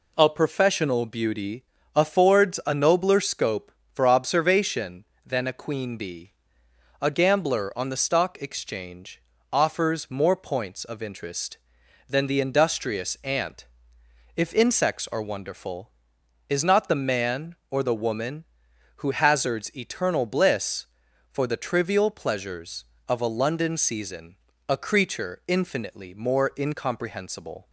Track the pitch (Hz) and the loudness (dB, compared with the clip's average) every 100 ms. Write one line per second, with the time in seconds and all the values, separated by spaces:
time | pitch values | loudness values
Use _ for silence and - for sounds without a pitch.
0 | _ - 156 156 156 - 196 - 151 123 | _ 4 4 4 -2 4 2 2 0 0
1 | 113 117 110 107 101 117 _ _ _ 151 | -2 -2 -2 -2 -6 -8 _ _ _ 0
2 | 156 - 180 202 202 - - 143 147 180 | 2 6 6 8 4 0 -4 4 4 4
3 | 190 196 - - 123 104 _ _ _ - | 4 2 2 -2 0 -2 _ _ _ 2
4 | 127 127 127 175 160 190 202 123 95 90 | 4 4 4 0 4 2 0 -4 -6 -10
5 | _ _ - 127 127 - - 139 127 113 | _ _ -4 -4 -4 -6 -6 -4 -4 -6
6 | 98 85 87 _ _ _ _ _ _ _ | -8 -10 -16 _ _ _ _ _ _ _
7 | 147 143 180 202 156 120 98 - 131 131 | -2 2 4 2 0 -2 -2 -4 -4 -4
8 | - 170 180 - 143 - - 101 90 90 | 2 2 2 -4 -10 -10 -8 -10 -10 -14
9 | 92 - _ _ _ 139 156 - 160 160 | -18 -20 _ _ _ 2 2 2 -2 -2
10 | - 131 160 185 - 135 98 - - 113 | -6 0 2 2 -2 -4 -4 -10 -12 -8
11 | 107 98 85 87 - - _ _ _ _ | -8 -8 -10 -8 -10 -14 _ _ _ _
12 | _ 139 139 139 131 135 160 - 131 101 | _ -2 2 0 2 4 4 2 -4 -4
13 | 92 - 135 135 87 - - _ _ _ | -6 -8 -6 -4 -4 -10 -20 _ _ _
14 | _ _ _ - 170 214 240 - 127 - | _ _ _ -4 0 2 2 2 0 -2
15 | - 113 104 101 95 90 98 90 101 _ | -8 -6 -6 -8 -8 -12 -10 -10 -12 _
16 | _ _ _ _ _ 143 165 196 - 147 | _ _ _ _ _ -2 4 2 4 -2
17 | 135 123 120 131 165 - _ 135 127 113 | 0 0 0 -2 -8 -16 _ -2 0 0
18 | 110 110 117 151 - _ _ _ _ _ | 0 -2 -6 -8 -14 _ _ _ _ _
19 | 143 135 147 147 131 113 - 135 117 - | -4 4 4 4 0 -4 -6 -14 -14 -4
20 | 185 160 117 127 185 104 - - - _ | 0 0 0 2 4 2 -2 -8 -12 _
21 | _ _ _ - 123 117 - 175 175 202 | _ _ _ -4 -2 -2 0 0 2 2
22 | 208 208 135 104 98 87 85 - _ _ | 2 -2 -4 -4 -6 -10 -12 -16 _ _
23 | - 123 120 113 139 165 165 160 - 110 | -4 -2 0 0 0 0 -2 -2 -4 -4
24 | 98 87 82 95 _ _ - 135 - 208 | -8 -12 -14 -20 _ _ -4 -4 2 2
25 | 185 - 92 90 - 185 175 127 101 - | 2 -2 -8 -8 -2 0 0 -4 -8 -10
26 | 92 95 120 135 135 - 143 151 135 117 | -14 -6 -2 2 0 -2 -6 -4 -6 -6
27 | 113 101 92 - 82 80 _ | -8 -10 -10 -12 -12 -14 _